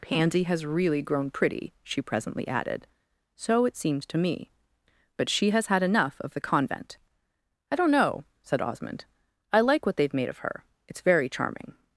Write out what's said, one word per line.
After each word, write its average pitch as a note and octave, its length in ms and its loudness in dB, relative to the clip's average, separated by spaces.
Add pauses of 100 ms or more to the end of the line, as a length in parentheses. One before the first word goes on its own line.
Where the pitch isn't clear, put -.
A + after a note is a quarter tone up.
"Pansy E3+ 420 2
has E3 220 -2
really D#3 360 2
grown C#3 280 0
pretty," - 440 -2 (100)
she - 180 -4
presently - 460 -4
added. - 400 -4 (480)
"So A#3 300 2
it B3 120 -4
seemed C#3+ 260 -2
to - 160 -8
me." E3+ 340 -2 (640)
"But C3+ 120 -2
she G#3 220 2
has A3 160 0
had F#3 160 2
enough F#3 380 0
of - 140 -8
the C#3 60 -6
convent." - 560 -2 (720)
"I C#4+ 60 0
don't F4 140 2
know," B3+ 340 2 (180)
said - 180 -2
Osmond. - 440 -6 (480)
"I G#3+ 80 6
like C4+ 240 2
what - 120 0
they've C#3+ 180 2
made C3 140 0
of - 120 -10
her. - 240 -8 (240)
It's - 140 -16
very D#3+ 280 4
charming." - 440 -6 (240)